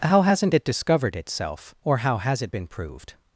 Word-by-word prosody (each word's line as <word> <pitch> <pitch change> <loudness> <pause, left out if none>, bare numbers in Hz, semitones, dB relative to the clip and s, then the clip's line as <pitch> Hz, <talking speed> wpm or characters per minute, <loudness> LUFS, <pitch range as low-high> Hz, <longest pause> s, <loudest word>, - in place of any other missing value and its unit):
How 195 +1 +6
hasn't 195 -2 +3
it 155 - +3
discovered 130 - +1
itself, - - -7
or 140 -2 +2
how 125 -2 0
has 135 +1 -1
it - - -7
been 95 -6 -7
proved? 75 -7 -13
135 Hz, 195 wpm, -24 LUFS, 110-170 Hz, -, How